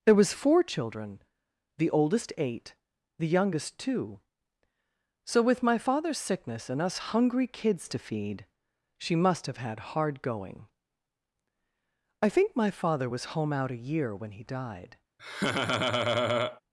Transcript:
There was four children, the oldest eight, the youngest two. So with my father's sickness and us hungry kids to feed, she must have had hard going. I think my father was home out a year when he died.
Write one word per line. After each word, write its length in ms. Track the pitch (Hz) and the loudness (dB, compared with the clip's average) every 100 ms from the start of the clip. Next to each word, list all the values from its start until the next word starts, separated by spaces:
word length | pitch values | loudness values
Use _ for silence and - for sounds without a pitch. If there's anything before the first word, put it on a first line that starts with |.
There 100 | - | 8
was 180 | 208 208 | 8 6
four 300 | - 277 339 | 4 6 6
children, 580 | 349 - 113 107 104 98 _ _ _ _ _ - | 4 -2 -4 -6 -12 -14 _ _ _ _ _ -2
the 140 | 160 | 2
oldest 420 | 151 151 226 - | 4 4 2 -2
eight, 380 | - 135 117 - _ _ _ _ - | -4 -4 -4 -12 _ _ _ _ -6
the 80 | 160 | 0
youngest 500 | 180 202 156 - - | 2 2 0 -6 -6
two. 420 | - 240 107 95 _ _ _ _ _ _ _ _ _ _ | -4 -2 -4 -10 _ _ _ _ _ _ _ _ _ _
So 180 | - 233 | 0 2
with 180 | 233 247 | 4 2
my 160 | 240 233 | 2 2
father's 400 | - 277 330 262 | 0 0 -2 -4
sickness 540 | - 190 - 117 - | -4 -4 -4 -10 -6
and 100 | 135 | -2
us 300 | 180 - - | -2 -4 -2
hungry 320 | 226 247 247 | 2 2 2
kids 420 | 254 - 220 180 - | -2 0 0 0 -4
to 100 | - | -8
feed, 480 | - - 104 104 - _ _ _ _ _ | -6 -6 -4 -8 -12 _ _ _ _ _
she 180 | - | -2
must 300 | 165 185 165 | 2 2 2
have 120 | - 123 | -6 -8
had 340 | 123 110 - | -8 -8 -6
hard 300 | 156 156 135 | -2 -2 -4
going. 460 | 131 110 95 - 107 _ _ _ _ _ _ _ _ _ _ _ _ _ _ _ | -6 -6 -8 -14 -20 _ _ _ _ _ _ _ _ _ _ _ _ _ _ _
I 100 | 214 | 2
think 280 | 349 415 | 4 2
my 160 | 262 214 | 2 0
father 400 | - 175 151 127 | 0 0 0 -2
was 280 | 123 - 165 | -4 -4 -4
home 180 | 151 | -2
out 160 | 139 131 | -2 -2
a 60 | 120 | -6
year 380 | 123 160 127 | -4 -2 -2
when 180 | 98 107 | -4 -10
he 120 | 98 | -12
died. 540 | - 131 127 92 - - _ _ - - 139 185 117 123 127 120 120 117 117 120 123 - _ | -10 -8 -8 -10 -14 -20 _ _ -16 -4 -2 0 0 0 0 0 0 2 2 2 0 -6 _